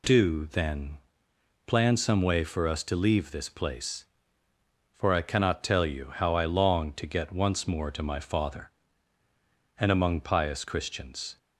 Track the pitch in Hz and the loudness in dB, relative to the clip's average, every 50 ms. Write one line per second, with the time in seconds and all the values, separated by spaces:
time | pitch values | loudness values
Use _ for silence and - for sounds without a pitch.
0 | - - 131 120 104 87 80 78 78 78 - 90 80 78 76 73 71 71 73 73 | 4 6 6 6 6 4 0 -2 -6 -4 -2 -2 0 0 -2 -4 -6 -8 -10 -14
1 | _ _ _ _ _ _ _ _ _ _ _ _ _ - - 117 117 120 120 113 | _ _ _ _ _ _ _ _ _ _ _ _ _ 2 2 4 4 4 2 2
2 | - - 107 98 92 90 87 85 78 - - 90 85 80 80 78 - - 95 90 | 2 2 2 4 4 4 2 2 0 -2 -2 -2 0 0 -2 -2 -4 -4 -2 0
3 | 95 110 110 104 - - - 71 - - _ - 90 73 65 62 - - - - | 2 4 4 2 0 -2 -10 -10 -10 -10 _ -6 -6 -4 -4 -6 -10 -10 -10 -12
4 | - _ _ _ _ _ _ _ _ _ _ _ _ _ _ _ _ _ _ _ | -14 _ _ _ _ _ _ _ _ _ _ _ _ _ _ _ _ _ _ _
5 | - 98 92 87 82 - - 104 98 92 85 - - - 101 92 85 78 69 67 | 2 4 4 2 0 0 2 2 2 2 0 -2 0 2 2 2 2 0 -2 -6
6 | 67 69 - - 95 85 85 85 82 82 85 92 98 98 90 85 78 76 73 - | -10 -12 -4 -2 0 0 2 0 0 0 2 2 4 4 2 2 0 -4 -6 -10
7 | - 76 - 87 78 - 92 90 98 101 92 - - - 87 78 78 73 - - | -10 -4 -4 -4 -4 -4 -4 -2 0 0 0 -2 -4 -4 -4 -4 -4 -6 -6 -6
8 | 78 73 73 71 - - - 80 76 71 73 85 85 - _ _ _ _ _ _ | -6 -4 -6 -6 -6 -4 -2 -2 -2 -2 -6 -10 -16 -18 _ _ _ _ _ _
9 | _ _ _ _ _ _ _ _ _ _ _ _ _ _ _ - 110 98 95 92 | _ _ _ _ _ _ _ _ _ _ _ _ _ _ _ -2 2 2 4 4
10 | 90 87 85 80 - - 101 85 78 73 73 - - - - 82 - - - - | 4 2 0 -2 -2 0 0 0 0 0 -4 -8 -8 -6 -6 -6 -6 -6 -10 -12
11 | - 65 69 - - - - _ _ _ _ | -14 -12 -12 -12 -12 -12 -14 _ _ _ _